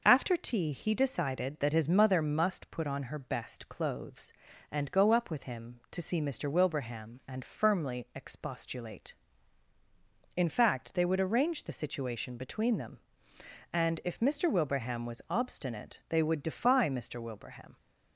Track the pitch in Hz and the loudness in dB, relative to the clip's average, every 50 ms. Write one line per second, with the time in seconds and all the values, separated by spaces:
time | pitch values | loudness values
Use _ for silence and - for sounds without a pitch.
0 | _ 202 240 269 - - 359 - - - - 202 170 151 135 - - 214 220 202 | _ 6 6 6 6 2 0 2 2 0 0 2 2 0 -2 -2 0 -2 2 2
1 | 262 262 - - 156 135 131 - 127 135 151 - 139 147 143 165 147 139 180 202 | 2 2 2 0 0 -2 -2 -2 -4 -4 -2 0 0 4 4 4 4 6 6 6
2 | 214 208 190 165 156 147 147 156 165 190 - - - _ - - 156 147 139 143 | 6 6 6 4 4 2 2 2 2 2 0 -4 -6 _ -6 -4 -4 -2 -2 -4
3 | 139 120 151 143 135 _ 135 120 113 - - - - _ - - 165 147 123 123 | -4 -4 -6 -8 -4 _ -4 -4 -2 -6 -8 -8 -8 _ -4 -2 -2 -2 -2 -4
4 | 117 110 123 - - - - _ - - - - - _ - 151 143 143 - 190 | -6 -10 -8 -8 -10 -10 -10 _ -20 -20 -20 -20 -16 _ -4 -4 -4 0 2 4
5 | 202 214 226 233 - - 160 139 - 131 120 117 113 117 123 - _ _ - - | 4 6 4 2 2 -2 -8 -6 -6 -8 -8 -8 -8 -12 -14 -16 _ _ -2 0
6 | - - 180 165 151 143 131 - - 143 143 175 185 180 160 151 120 113 120 110 | 0 2 2 2 0 0 -2 -2 -2 0 2 2 2 2 2 -2 -4 -4 -8 -10
7 | 107 110 120 131 _ - 131 131 127 - - - - 214 208 180 151 135 123 123 | -10 -12 -14 -16 _ -8 -8 -8 -8 -8 -4 2 2 2 2 2 0 -2 -4 -6
8 | 117 _ _ 139 _ - - - - 147 127 - - - - 127 117 110 104 - | -8 _ _ -10 _ -6 -8 -6 -6 -6 -4 -4 -6 -6 -6 -8 -6 -8 -10 -10
9 | _ - - _ _ _ _ _ _ _ _ _ _ _ _ _ _ _ _ _ | _ -16 -16 _ _ _ _ _ _ _ _ _ _ _ _ _ _ _ _ _
10 | - _ _ _ _ _ _ - 175 160 - - 240 208 143 127 _ - - 180 | -20 _ _ _ _ _ _ 0 0 0 4 4 4 4 2 0 _ -4 0 0
11 | 180 175 185 185 190 185 214 240 294 349 330 - - - - - - 143 - - | 2 2 2 0 2 2 2 2 2 0 -2 -4 -6 -4 -4 -2 -2 -4 -4 -4
12 | 135 127 120 117 - 127 123 117 131 - - - 220 247 233 160 120 110 - - | -4 -4 -4 -6 -6 -8 -8 -8 -8 -8 -4 0 2 2 2 0 -2 -6 -10 -18
13 | _ _ _ _ _ _ - - - - - - - _ - 170 165 165 165 165 | _ _ _ _ _ _ -20 -20 -20 -18 -18 -20 -14 _ -2 0 0 0 0 0
14 | - 175 - - 226 269 302 - - 339 226 180 156 135 143 131 117 127 120 117 | -2 -4 -2 2 2 2 2 2 2 2 4 2 2 2 0 -2 -2 -2 -4 -4
15 | 120 120 117 - - _ 170 208 254 247 - - - 127 117 107 - - - - | -4 -4 -6 -8 -6 _ 0 0 0 0 0 0 0 -4 -4 -6 -8 -12 -14 -18
16 | _ _ 165 165 160 156 165 151 - 160 - - - 247 262 262 196 147 135 123 | _ _ 0 2 2 2 0 0 -2 -4 -6 0 2 2 4 4 2 2 0 -2
17 | - - - 120 117 117 110 101 - - - - - - - _ _ _ _ _ | -2 -2 -4 -4 -6 -6 -8 -10 -12 -16 -16 -16 -18 -18 -20 _ _ _ _ _
18 | _ _ _ | _ _ _